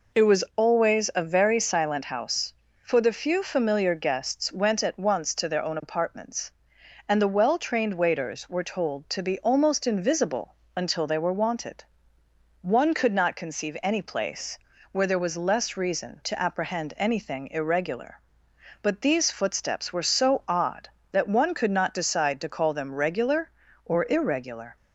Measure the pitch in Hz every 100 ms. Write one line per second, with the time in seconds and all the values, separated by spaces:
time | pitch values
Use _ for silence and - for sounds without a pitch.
0 | _ 226 214 196 - - 226 233 220 214
1 | 214 - 165 180 208 226 - 170 156 143
2 | - 127 113 - - _ _ _ - 240
3 | 226 220 294 359 381 269 226 214 185 165
4 | 156 131 - - - 185 208 220 196 -
5 | 202 190 156 - 165 151 156 156 151 170
6 | 165 - 80 - - _ _ _ - -
7 | - 208 202 202 233 339 - 233 220 175
8 | 170 151 123 - - 180 170 - 165 139
9 | - - 185 190 226 269 302 285 254 202
10 | 185 320 202 127 - _ _ - 180 -
11 | 151 156 170 190 220 240 - - _ _
12 | _ _ _ _ _ _ 175 226 311 311
13 | 254 196 175 - 170 147 156 147 190 214
14 | - 117 104 - - - _ _ - 190
15 | 190 185 175 165 175 226 - - 180 165
16 | 123 - - - 175 - 160 180 151 -
17 | 208 226 - 135 135 160 156 175 180 131
18 | - - _ _ _ _ - - 208 196
19 | 277 330 - - 196 - - 107 - 175
20 | 160 - 262 277 - 175 151 - - _
21 | _ 196 196 214 320 339 214 190 185 -
22 | 170 175 147 139 160 - 160 151 139 135
23 | 147 180 240 302 320 _ _ _ - 170
24 | - 311 254 131 123 117 117 - _